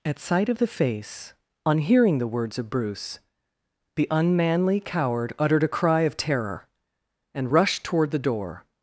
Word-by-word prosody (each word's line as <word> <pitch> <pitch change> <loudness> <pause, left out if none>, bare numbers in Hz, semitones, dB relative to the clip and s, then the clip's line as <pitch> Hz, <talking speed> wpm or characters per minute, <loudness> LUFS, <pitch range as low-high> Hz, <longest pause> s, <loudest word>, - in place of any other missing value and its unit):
At 150 -3 -3
sight 185 +6 0
of 240 - 0
the 240 - +2
face, 115 - -4 0.3
on 155 -1 +3
hearing 205 - +5
the 120 - -2
words 115 -1 -4
of 115 -4 -7
Bruce, 105 -6 -5 0.8
the 150 - +1
unmanly 170 +4 +2
coward 125 - -3
uttered 150 +1 +3
a - - +4
cry 160 0 +2
of 155 -2 0
terror, 125 -10 -3 0.7
and 130 0 -4
rushed 165 +6 +3
toward 160 -4 0
the 155 - -1
door. 110 - -4
150 Hz, 165 wpm, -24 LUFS, 120-170 Hz, 0.8 s, hearing